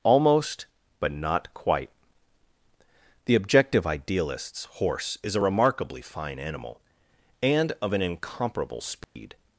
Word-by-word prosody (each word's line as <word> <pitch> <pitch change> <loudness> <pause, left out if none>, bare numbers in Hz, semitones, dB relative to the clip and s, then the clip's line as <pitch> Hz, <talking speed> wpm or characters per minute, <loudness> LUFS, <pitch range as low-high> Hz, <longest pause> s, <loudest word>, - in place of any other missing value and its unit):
Almost, 150 +1 +5 0.3
but - - 0
not 75 +4 -3
quite. - - -1 1.3
The 120 - +5
Objective 115 +1 +5
Idealist's 75 -4 -3
horse - - -3
is 105 0 -4
a 105 - +2
remarkably 100 0 +2
fine 70 -4 -9
animal, 75 +1 -9 0.6
and 150 +4 +3
of 105 -1 -1
an 100 -1 +1
incomparable 85 -2 -4
speed. - - -11
100 Hz, 115 wpm, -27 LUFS, -, 1.3 s, Almost